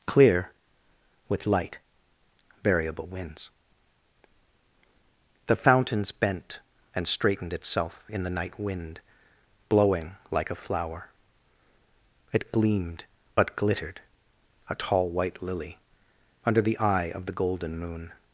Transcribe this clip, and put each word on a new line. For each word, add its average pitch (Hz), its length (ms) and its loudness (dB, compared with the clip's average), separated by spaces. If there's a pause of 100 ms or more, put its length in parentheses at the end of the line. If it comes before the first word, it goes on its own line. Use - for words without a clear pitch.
Clear, 101 460 6 (760)
with - 180 -2
Light, 92 300 0 (840)
Variable 80 440 0
Winds 87 420 -12 (2000)
The 113 80 4
fountains 123 560 2
bent - 480 -4 (340)
and 90 140 -2
straightened 95 460 0
itself - 560 -4
In 101 140 -4
the 90 60 -2
night 90 300 -6
wind, 90 400 -6 (680)
Blowing 98 460 4 (140)
like 80 220 -2
a 87 40 -4
flower. 85 540 -6 (1200)
It - 180 0
gleamed 101 540 0 (300)
but - 200 2
glittered, - 460 -2 (680)
A - 60 -4
tall 92 340 0
white 90 320 -2
lily, 87 380 -8 (680)
Under 110 160 4
the 110 160 0
eye 92 360 0
of 92 120 -8
the 95 60 -6
golden 90 460 -4
moon. 82 340 -10 (220)